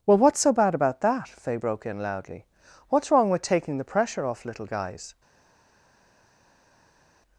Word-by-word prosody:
"Well, 205 Hz, -1 st, +8 dB
what's 290 Hz, +6 st, +6 dB
so 285 Hz, -, +6 dB
bad 215 Hz, -7 st, +3 dB
about 135 Hz, -5 st, 0 dB
that?" 235 Hz, +4 st, 0 dB
Fay 120 Hz, -2 st, -6 dB
broke 115 Hz, -1 st, -5 dB
in 105 Hz, -3 st, -8 dB
loudly. 100 Hz, -2 st, -8 dB, 0.4 s
"What's 285 Hz, +3 st, +1 dB
wrong 245 Hz, -9 st, +6 dB
with 180 Hz, -, +1 dB
taking 165 Hz, -6 st, -1 dB
the 135 Hz, -, -9 dB
pressure 215 Hz, -7 st, -1 dB
off 120 Hz, -2 st, -6 dB
little 110 Hz, -2 st, -10 dB
guys? 95 Hz, -3 st, -8 dB
150 Hz, 155 wpm, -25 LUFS, -, 0.4 s, Well